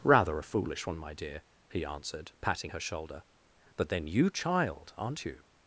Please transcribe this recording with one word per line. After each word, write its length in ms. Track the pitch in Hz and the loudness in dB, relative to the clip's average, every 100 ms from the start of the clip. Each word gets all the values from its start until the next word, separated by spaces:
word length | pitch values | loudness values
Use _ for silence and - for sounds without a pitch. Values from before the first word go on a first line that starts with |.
"Rather 360 | 139 135 85 76 | 8 8 8 -2
a 40 | |
foolish 460 | - 110 - - - | 0 -2 0 -4 -6
one, 100 | 82 | -6
my 160 | 76 | -8
dear," 280 | 76 78 71 _ _ _ | -8 -8 -8 _ _ _
he 140 | 92 | -4
answered, 480 | 73 73 - 78 80 - | -4 -6 -8 -10 -12 -4
patting 320 | - 87 - | -2 -2 -4
her 100 | - | -8
shoulder, 440 | - 80 80 73 - _ _ _ - - | -6 -6 -8 -12 -14 _ _ _ -14 -2
"but 140 | 78 | 0
then 160 | 90 78 | 0 2
you 240 | 98 190 | 4 4
child, 640 | - 165 180 127 78 - - | 2 0 2 2 -2 -12 -6
aren't 300 | 110 156 - | -4 -4 -8
you?" 160 | 67 - _ | -10 -20 _